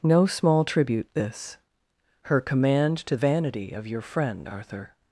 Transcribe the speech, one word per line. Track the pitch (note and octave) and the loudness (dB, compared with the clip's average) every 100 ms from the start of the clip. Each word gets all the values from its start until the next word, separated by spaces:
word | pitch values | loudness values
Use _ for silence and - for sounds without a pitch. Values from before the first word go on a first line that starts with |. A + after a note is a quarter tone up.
No | D#3+ E3+ | 6 6
small | F#3+ - E3 D#3 | 4 2 2 4
tribute | D#3 E3 B2 A2+ - | 2 0 2 0 -2
this | A#2 G#2+ - - - _ _ _ _ _ _ | -4 -4 -6 -16 -16 _ _ _ _ _ _
her | - C#3 | 0 0
command | - C3+ C3+ C#3 D3+ D#3+ | 2 2 4 4 2 -2
to | - | -4
vanity | C3 C#3 D#3+ D3+ A2+ F#2+ | 0 2 0 -2 -6 -8
of | G#2+ A2 | -10 -8
your | A2+ | -8
friend, | - - C#3 F#2 D2 | -6 -2 -2 -4 -10
Arthur. | G2 - G2 A2 _ _ | -12 -10 -12 -12 _ _